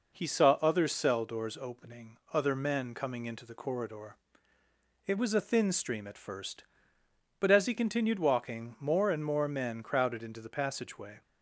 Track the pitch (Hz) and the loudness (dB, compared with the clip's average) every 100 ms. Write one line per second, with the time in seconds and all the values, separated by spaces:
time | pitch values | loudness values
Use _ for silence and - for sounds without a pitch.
0 | _ - 165 - 147 143 156 170 160 - | _ -10 -8 6 6 8 4 4 0 2
1 | 143 120 113 113 113 - 127 120 113 120 | 2 2 0 -4 -6 -6 -10 -10 -16 -18
2 | 113 117 _ 156 139 135 143 139 123 117 | -18 -20 _ 0 0 0 0 -2 -4 -6
3 | 131 123 117 113 113 113 - 123 113 107 | -6 -4 -8 -10 -14 -10 -6 -4 -6 -8
4 | 104 - _ _ _ _ _ _ _ _ | -14 -18 _ _ _ _ _ _ _ _
5 | - 196 233 208 - 226 202 180 - 110 | -4 -2 2 0 2 2 2 0 -4 -6
6 | 101 - - 98 95 - _ _ _ _ | -6 -12 -10 -8 -8 -14 _ _ _ _
7 | _ _ _ _ 190 202 196 233 226 233 | _ _ _ _ 6 6 6 -2 0 0
8 | 220 214 156 123 - 113 117 117 143 170 | 0 2 4 2 0 -10 -10 -8 0 2
9 | 208 156 151 147 147 139 123 113 113 139 | 2 0 0 0 0 -2 -4 -6 0 2
10 | 127 113 113 113 110 - 139 - 123 - | 2 0 -8 -10 -8 -4 -4 -4 -10 -10
11 | 104 107 _ _ | -14 -16 _ _